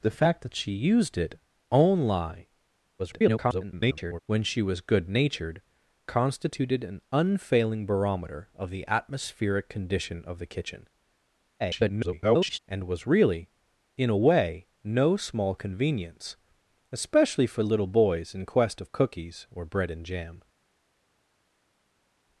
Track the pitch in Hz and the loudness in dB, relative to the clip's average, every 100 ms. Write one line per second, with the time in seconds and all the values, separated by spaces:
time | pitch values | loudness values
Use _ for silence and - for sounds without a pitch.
0 | 110 - 160 170 127 - - 98 147 233 | -2 2 2 2 -6 -8 -6 -2 2 4
1 | 190 - 82 - _ _ _ 127 170 190 | 2 -2 -4 -6 _ _ _ 6 6 4
2 | 120 92 82 98 - _ _ _ _ _ | 2 0 -2 -8 -18 _ _ _ _ _
3 | 95 - 107 110 123 95 95 87 117 - | -8 2 2 4 2 0 -6 0 0 0
4 | 87 87 - 107 107 - 98 90 - 104 | -6 -6 -2 0 0 0 0 -2 2 2
5 | 85 107 143 - 82 82 _ _ _ _ | 2 0 0 -2 -8 -10 _ _ _ _
6 | - 120 131 - 160 - 127 131 104 98 | -4 0 0 -2 -8 -4 -2 -2 -4 -14
7 | _ 139 180 196 - 123 113 110 101 98 | _ 0 2 0 2 2 2 -2 0 0
8 | 101 95 87 71 - - 95 92 - 113 | 2 -2 -6 -10 -14 -10 -8 -8 -2 -4
9 | - 135 - - 104 98 - 107 92 95 | -2 -10 -10 -2 0 0 -2 -10 -2 -2
10 | - 85 82 87 87 - - - - _ | -2 -10 -10 -12 -8 -8 -10 -14 -20 _
11 | _ _ _ _ _ _ 95 - 107 101 | _ _ _ _ _ _ -6 0 0 0
12 | 87 87 - 156 - - _ 98 90 90 | -4 -2 2 4 2 -6 _ -8 -4 -6
13 | 117 190 107 85 90 _ _ _ _ - | 2 4 4 2 -8 _ _ _ _ -4
14 | 123 101 123 170 87 85 _ _ 104 117 | 0 4 4 4 2 -6 _ _ -4 0
15 | 147 196 - 113 95 92 101 92 147 127 | 2 0 -4 -2 -2 -2 -8 -2 -2 -2
16 | 85 - - - _ _ _ _ _ - | -6 -12 -18 -18 _ _ _ _ _ -10
17 | - 302 294 - 123 - 107 107 95 110 | 2 4 4 2 0 0 0 0 2 4
18 | 107 82 85 95 95 127 113 - 90 - | 4 2 -4 -10 -2 0 0 -2 -12 -2
19 | 135 - 85 - - 90 82 98 90 82 | -2 -2 -12 -14 -16 -14 -6 -4 -4 -6
20 | 82 90 82 85 _ _ _ _ _ _ | -8 -8 -10 -16 _ _ _ _ _ _
21 | _ _ _ _ _ _ _ _ _ _ | _ _ _ _ _ _ _ _ _ _
22 | _ _ _ _ | _ _ _ _